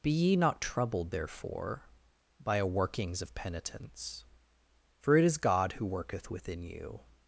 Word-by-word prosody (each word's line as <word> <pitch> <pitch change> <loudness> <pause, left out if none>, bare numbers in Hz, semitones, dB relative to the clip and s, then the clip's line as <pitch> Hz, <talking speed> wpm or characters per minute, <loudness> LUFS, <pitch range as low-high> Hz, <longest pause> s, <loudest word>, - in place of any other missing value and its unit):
Be 150 - +2
ye 175 +5 +5
not 165 -4 +4
troubled, 110 -9 -1
therefore, - - -6 0.5
by 105 -1 +1
a 100 - +2
workings 95 0 -1
of 90 - -10
penitence, 85 -8 -8 0.8
for 145 +2 +7
it 165 - +9
is 170 -3 +5
God 95 - +3
who 110 - -5
worketh 95 -3 -6
within 85 -1 -7
you. 85 - -11
95 Hz, 150 wpm, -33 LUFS, 90-150 Hz, 0.8 s, it